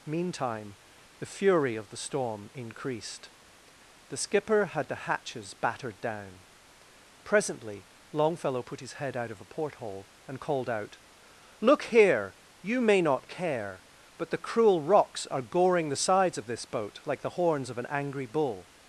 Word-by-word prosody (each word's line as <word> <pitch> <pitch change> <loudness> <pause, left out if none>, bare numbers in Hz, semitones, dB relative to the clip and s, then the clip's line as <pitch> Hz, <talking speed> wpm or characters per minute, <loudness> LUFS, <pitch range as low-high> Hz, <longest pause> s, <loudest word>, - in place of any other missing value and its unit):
Meantime 135 - -4 0.4
the - - -8
fury 165 - +3
of 110 -2 -9
the 120 - -14
storm 110 -5 -5
increased. 120 -2 -9 0.8
The - - -9
skipper 205 -2 +2
had 145 -4 -3
the - - -7
hatches - - -5
battered - - -4
down. 100 -5 -8 0.8
Presently 145 - 0 0.2
Longfellow 150 -4 0
put 140 - -12
his 130 - -12
head 135 -2 -7
out 120 -1 -4
of 110 -3 -13
a - - -18
porthole 120 -11 -9 0.2
and 135 -2 -11
called 130 -5 -2
out, 105 -3 -6 0.6
"Look 280 +7 +6
here, - - +6 0.3
you 235 +7 -1
may 210 -5 +6
not 135 -6 +1
care, 110 - -5 0.3
but - - -6
the - - -2
cruel 215 -6 +4
rocks 190 +8 +4
are 140 - -4
goring 175 +4 +3
the 135 - -3
sides 185 -4 +4
of 145 - -7
this 115 -2 -6
boat - - -7
like - - -3
the - - -7
horns 155 -8 +1
of 125 - -10
an 120 - -5
angry 140 -1 -4
bull." 125 - -3
140 Hz, 160 wpm, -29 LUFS, 115-175 Hz, 0.8 s, Look